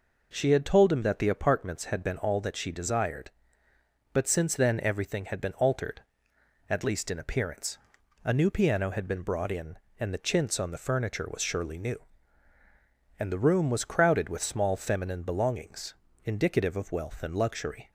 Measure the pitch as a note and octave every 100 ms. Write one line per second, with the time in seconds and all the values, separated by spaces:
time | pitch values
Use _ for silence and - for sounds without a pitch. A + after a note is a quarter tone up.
0 | _ _ _ - C#3+ C#3+ C#3+ G3 G3 D3
1 | G#2+ G2 G#2 G2 C#3+ C3+ F#2 E2 - G2
2 | F2+ - G#2+ G2+ G#2 - F#2+ E2+ F2+ A#2
3 | F#2+ - - _ _ _ _ _ _ _
4 | _ B2+ - - E3 - B2 A2+ G#2+ G2+
5 | G2 G#2 F#2+ F#2+ F#2+ - C3 B2 - -
6 | _ _ _ _ _ _ _ G2+ B2 G#2+
7 | - E2+ - C3+ F#2 - - - _ _
8 | _ _ - B2 F3+ - F3+ G2+ F#2+ F2+
9 | F#2+ F#2 F#2 F2 G2 F2+ D#2+ D#2 _ -
10 | A2 F#2 - F3+ C#3 - F2+ E2 - C3
11 | A2+ - - - - F2 E2 E2 G#2+ -
12 | - _ _ _ _ _ _ _ _ _
13 | _ - G2+ F2+ C3 F#3 D3+ A#2 - -
14 | E3+ C3+ E2 E2 - G#2+ G2+ F#2+ - G2
15 | F#2 F2+ F2 F2 B2 A#2 - - - -
16 | _ _ - G#2 F3 - F#2+ F#2 - E2+
17 | D2+ - D#2+ F2+ A2+ - D#2 - -